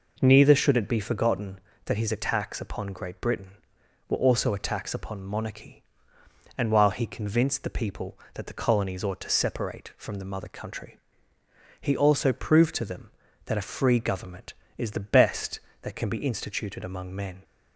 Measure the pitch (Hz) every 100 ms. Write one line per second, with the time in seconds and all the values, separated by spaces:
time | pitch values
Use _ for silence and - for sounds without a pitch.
0 | _ - 131 135 139 143 - 120 98 117
1 | - 104 113 107 101 98 _ _ - 104
2 | 110 107 - 110 101 - - - 98 95
3 | 92 92 120 110 95 - _ _ _ _
4 | _ - 131 120 127 101 - 101 - 101
5 | - 101 95 107 110 - - - _ _
6 | _ _ _ _ - - 113 107 104 98
7 | 110 - 104 113 135 - - - 110 -
8 | 95 - - - - - - 107 95 92
9 | 98 92 - - 113 - 98 - - -
10 | - 101 95 95 95 - 98 - - -
11 | _ _ _ _ _ _ - _ - 139
12 | 147 143 135 123 - 156 165 - 107 92
13 | - _ _ _ - 107 - - 131 123
14 | 117 95 92 90 - - _ - 113 104
15 | 98 135 110 - - - _ _ - -
16 | 107 110 139 110 - - 104 101 95 92
17 | 92 98 98 92 _ _ _